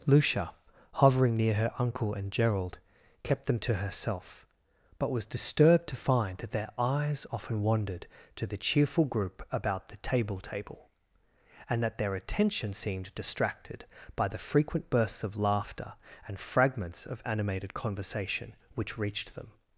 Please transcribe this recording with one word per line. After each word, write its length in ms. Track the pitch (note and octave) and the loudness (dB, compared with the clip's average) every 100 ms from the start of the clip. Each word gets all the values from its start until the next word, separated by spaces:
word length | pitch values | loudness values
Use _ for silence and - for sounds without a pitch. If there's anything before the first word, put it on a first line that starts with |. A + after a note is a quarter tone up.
| - | 6
Lucia, 440 | C#3+ - G2+ E2 - _ - - | 6 6 0 -4 -10 _ -20 -12
hovering 440 | - C#3 C3 B2+ A2+ | 4 6 6 4 4
near 160 | A2 | 2
her 180 | G#2 A2+ - | 2 0 0
uncle 380 | B2 - G#2 | -2 0 -2
and 160 | G#2 G2 | -2 -4
Gerald, 480 | - A#2 G2+ F#2 - _ _ _ _ | 2 2 2 -2 -8 _ _ _ _
kept 240 | - C#3 | -2 -2
them 140 | - A#2 | 0 -2
to 160 | - | 0
herself, 720 | G2 G2 - - F2+ - - - _ _ _ _ - | -2 0 0 0 -4 -8 -20 -20 _ _ _ _ -6
but 140 | B2+ | -2
was 160 | B2 - | -2 -2
disturbed 600 | B2+ - - D#3 E3+ E3+ | 0 0 6 8 8 2
to 60 | |
find 440 | B2 - B2+ G2+ F#2 | -4 2 2 2 -6
that 100 | G#2+ | -6
their 200 | G#2+ G#2+ | -4 -4
eyes 520 | - A#2+ C#3+ D3 D3 - | -2 0 0 0 -4 -4
often 300 | A#2+ - A2 | -8 -4 0
wandered 460 | G#2 A2 G2 F2 - - - | 2 2 0 -6 -12 -20 -18
to 120 | - G#2 | -8 -6
the 100 | G2 | -2
cheerful 480 | - C#3+ C#3+ - | 0 2 4 2
group 400 | C#3+ A2+ F#2+ - - | 2 2 -2 -6 -6
about 380 | - G#2+ F#2+ - | -2 -2 -4 -6
the 80 | G2 | -10
table 420 | - B2+ G#2+ F#2 | -2 0 0 -6
table, 500 | - G#2 - - - _ _ _ _ _ _ - - | -6 -8 -8 -16 -18 _ _ _ _ _ _ -20 -4
and 140 | A#2 | -2
that 160 | A2+ - | -2 -2
their 160 | G2+ | -2
attention 580 | F#2+ - - G#3 - G#2 | -2 -4 0 0 0 -2
seemed 400 | G2+ G#2+ F#2 F#2 | -2 -2 -4 -6
distracted 720 | - - - A2 - - - - - - | -6 -6 -2 -2 -4 -16 -16 -16 -20 -14
by 140 | - G2+ | -4 -4
the 100 | - | -4
frequent 500 | - D3 D3+ E3 - | 2 2 2 -4 0
bursts 360 | B2 A2 - | 2 2 -2
of 100 | G2+ | -6
laughter 600 | G#2 G#2 G2+ G2 - - - - - - | 0 2 2 -2 -10 -12 -14 -20 -18 -12
and 100 | G2 | -10
fragments 680 | - B2+ C3+ B2 F2 - | 0 4 4 2 -8 -8
of 160 | - A2+ | -8 -8
animated 480 | B2+ G#2+ G#2 F#2+ G2 | -4 -2 0 -2 -6
conversation 840 | - A2+ G2+ G2 A2 F#2+ - G#2+ - _ | -6 -6 -4 -4 -4 -4 -6 -8 -18 _
which 220 | - G#2+ - | -6 -6 -2
reached 380 | G#2 - - | -4 -4 -10
them. 160 | - A2 - _ | -12 -16 -20 _